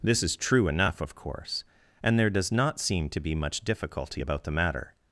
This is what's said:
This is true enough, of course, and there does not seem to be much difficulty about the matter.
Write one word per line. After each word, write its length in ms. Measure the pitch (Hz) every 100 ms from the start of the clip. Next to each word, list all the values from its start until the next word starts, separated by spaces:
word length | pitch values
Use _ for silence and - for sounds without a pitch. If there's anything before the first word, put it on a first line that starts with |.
This 200 | 101 120
is 120 | -
true 320 | - - 127 90
enough, 340 | 78 95 -
of 140 | 76
course, 480 | - 73 - - - - _ _ _
and 160 | 113 113
there 120 | 107
does 220 | 98 92
not 280 | 113 143 -
seem 300 | - 92 76
to 100 | -
be 160 | 76
much 260 | 78 76 -
difficulty 640 | - 110 80 - 65 -
about 240 | 73 71
the 80 | -
matter. 420 | 76 85 64 - _ _